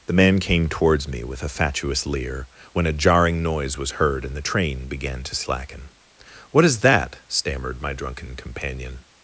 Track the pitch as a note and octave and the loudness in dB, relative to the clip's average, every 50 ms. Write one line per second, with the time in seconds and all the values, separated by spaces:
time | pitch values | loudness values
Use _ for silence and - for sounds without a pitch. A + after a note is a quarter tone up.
0 | _ - F2 F#2 F#2+ F#2+ F#2+ F#2+ - - F2+ E2+ E2 D#2+ - - E2 E2 D#2 D2 | _ 2 4 6 6 6 6 4 2 2 2 2 2 0 0 2 4 4 4 4
1 | C2+ C2+ C2 A#1+ A#1 B1 C2+ - - D2+ - - E2 D2+ C#2+ - - C#2+ C#2+ - | 0 -4 -6 -8 -6 -8 -8 -6 -8 -8 -2 -2 -2 -2 -2 -4 -4 -2 -4 -4
2 | - D2 C#2+ C#2 B1 B1 C2 C2 C2 - _ - - - _ F#2 E2+ D#2+ D2+ D2 | -4 -4 -4 -4 -4 -6 -8 -8 -10 -12 _ -20 -20 -4 _ 0 0 2 0 4
3 | D2 F2+ F2 F2 E2+ E2+ E2+ E2 E2 E2 D#2+ D2+ C#2 C2+ C2+ D2 C#2 - - - | 4 6 6 8 6 4 2 0 0 0 -2 -2 -2 -4 -4 -4 -6 -6 -2 0
4 | D#2+ D2 C#2 C2 B1+ C2+ C2 D2 C#2+ - - G2+ F#2 D2+ C2+ B1+ C2 C2 D2 C2+ | 0 0 0 -2 -6 -8 -8 -6 -6 -2 -2 0 0 0 -4 -6 -8 -8 -8 -8
5 | C2+ C#2 C2 B1+ C2 - - - - - C2 B1+ C2+ - - - - - _ _ | -6 -8 -8 -8 -10 -8 -8 -8 -4 -4 -4 -4 -6 -10 -14 -16 -16 -18 _ _
6 | _ _ _ _ - - - - - - - D3 E3+ E3 C3 G#2+ - C3 C3 F#2 | _ _ _ _ -20 -20 -20 -20 -20 2 4 6 6 6 4 4 4 4 6 4
7 | C2 A#1+ - - - _ - - - D2 C#2 C2+ B1+ B1+ B1+ B1+ C#2+ D2 C#2 C2 | 2 -2 -10 -18 -14 _ -6 -4 -4 -4 -6 -4 -6 -8 -8 -6 -6 -6 -6 -6
8 | C#2 C2 B1+ - B1 A#1 B1+ - - - B1 - D#2 C#2 C2 B1+ B1+ B1+ B1+ C2 | -8 -10 -8 -10 -12 -12 -12 -12 -12 -12 -10 -8 -8 -8 -8 -8 -10 -12 -14 -16
9 | - _ _ _ | -18 _ _ _